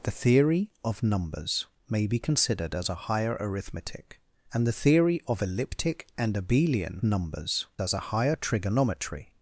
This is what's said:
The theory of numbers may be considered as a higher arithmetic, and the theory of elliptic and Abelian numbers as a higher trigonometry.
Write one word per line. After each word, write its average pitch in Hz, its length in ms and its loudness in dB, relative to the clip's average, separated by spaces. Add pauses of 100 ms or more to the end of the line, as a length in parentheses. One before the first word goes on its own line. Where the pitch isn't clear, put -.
The - 80 0
theory 151 600 4 (120)
of 113 200 -2
numbers 92 640 -2 (200)
may 107 200 0
be 113 100 0
considered 107 560 0
as 87 160 -4
a 90 60 -2
higher 110 440 -2
arithmetic, - 800 -8 (320)
and 117 140 2
the 117 60 2
theory 170 560 4
of 113 160 0
elliptic 110 640 -4 (100)
and 110 180 0
Abelian 104 680 0
numbers 90 640 -2 (120)
as 95 140 -2
a 98 60 -2
higher 131 360 0
trigonometry. 104 1040 -2